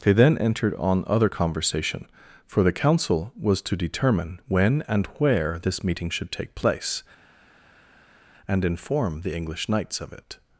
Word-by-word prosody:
They 100 - +6
then 125 +9 +7
entered 110 -1 0
on 95 0 +1
other 110 +1 +4
conversation; 80 -4 -1 0.4
for 105 - +2
the 90 -1 +4
council 125 - +1
was 100 -2 +1
to 100 - -2
determine 90 -1 -1
when 105 - +3
and 105 -3 +1
where 85 - +2
this 95 +2 -3
meeting 85 -2 -3
should - - -4
take - - -7
place, - - -1 1.5
and 95 -1 +1
inform 85 - -2
the 75 - -4
English 85 +3 -5
knights 110 -4 -1
of - - -11
it. - - -16
95 Hz, 155 wpm, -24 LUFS, 85-110 Hz, 1.5 s, then